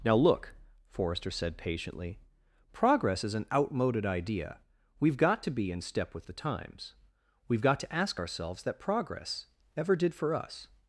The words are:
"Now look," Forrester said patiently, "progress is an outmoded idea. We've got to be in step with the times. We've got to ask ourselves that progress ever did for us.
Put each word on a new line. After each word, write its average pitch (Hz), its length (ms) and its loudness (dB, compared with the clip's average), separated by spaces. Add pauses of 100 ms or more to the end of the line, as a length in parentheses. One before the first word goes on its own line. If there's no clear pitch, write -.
"Now 113 120 6
look," 143 400 4 (320)
Forrester 87 420 -2
said 85 280 -4
patiently, 87 600 -6 (520)
"progress 226 520 2
is 107 120 -2
an 107 160 -2
outmoded 127 540 2
idea. 90 560 -2 (380)
We've 147 180 4
got 175 260 4
to 180 80 -2
be 107 200 -2
in 87 100 -4
step - 320 -4
with 82 140 -10
the - 60 -14
times. - 640 -8 (540)
We've 113 140 2
got 139 180 4
to - 140 -8
ask 180 260 -2
ourselves 87 460 -6
that - 140 -4
progress - 680 -4 (300)
ever 170 180 2
did 170 180 2
for 160 220 -2
us. - 340 -8 (200)